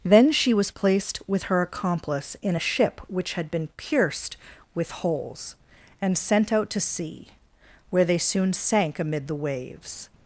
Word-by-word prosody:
Then 215 +10 +9
she 275 -5 +4
was 200 -2 +2
placed 195 0 0
with 195 -1 -1
her 180 -2 +2
accomplice 165 -5 -3
in 190 -4 0
a 165 - 0
ship 225 +7 +1
which 185 -2 -4
had 170 -4 -5
been 160 -2 -4
pierced 305 - -1 0.4
with - - -3
holes, - - -5 0.5
and 190 -2 +1
sent 210 +5 +2
out 215 -1 +2
to 205 - -1
sea, 170 -4 -4 0.6
where 180 -2 +4
they 175 0 +2
soon 190 +2 +2
sank 180 -4 +1
amid 155 -4 -3
the 155 - -4
waves. 140 -4 -7
185 Hz, 165 wpm, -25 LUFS, 165-205 Hz, 0.6 s, Then